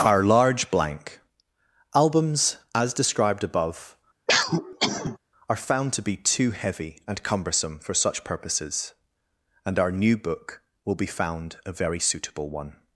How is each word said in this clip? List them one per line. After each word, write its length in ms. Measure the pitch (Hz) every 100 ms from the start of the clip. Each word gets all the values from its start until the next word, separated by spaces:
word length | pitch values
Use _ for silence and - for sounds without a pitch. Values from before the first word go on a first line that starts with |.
Our 200 | 110 101
large 480 | 101 113 127 123 -
blank 480 | 92 76 73 - - _ _ _ _ _ _ _
Albums, 640 | 143 156 160 160 151 - - _
as 180 | 113 123
described 520 | 131 131 - 104 101
above, 540 | 95 90 82 - - _ _ _ - - - - - - - - 143 - _ _ -
are 80 | 113
found 360 | - 135 135
to 100 | -
be 140 | 104 95
too 340 | - - 123
heavy 480 | 98 101 - 78 - -
and 160 | 101
cumbersome 560 | - 101 85 - 80 76
for 160 | -
such 300 | 92 - -
purposes, 720 | - 87 82 - 76 - - _ _ _ _ _ _ _
and 140 | 95 92
our 140 | 92
new 260 | 92 107 113
book 440 | 85 80 - - _ _
will 120 | - 92
be 100 | 98
found 520 | - 87 82 82 -
a 80 | -
very 280 | 87 87 85
suitable 500 | - 80 - - 76
one. 260 | 73 73 - _